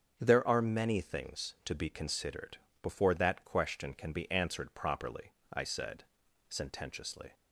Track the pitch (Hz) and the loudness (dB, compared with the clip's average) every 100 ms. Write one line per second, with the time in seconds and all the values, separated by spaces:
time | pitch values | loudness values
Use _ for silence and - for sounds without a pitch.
0 | _ _ 117 120 123 117 113 110 113 104 | _ _ 6 8 8 4 4 0 2 0
1 | - 71 65 - - - - 80 80 - | 0 -6 -6 -10 -10 -10 -6 -4 -4 -4
2 | 78 - 73 - - - _ _ - - | -4 -4 -4 -8 -12 -16 _ _ -8 4
3 | 95 85 90 - - 92 80 - 71 - | 4 6 2 2 -2 0 0 -4 -8 -6
4 | 82 78 - 92 90 - 65 - 80 71 | -6 -4 0 0 0 -2 -8 -4 -2 -2
5 | 62 - - _ _ - - - 57 - | -4 -10 -14 _ _ -8 -6 -6 -6 -10
6 | - _ _ _ _ - 73 - - - | -18 _ _ _ _ -8 -8 -8 -10 -10
7 | - - - _ _ | -12 -12 -16 _ _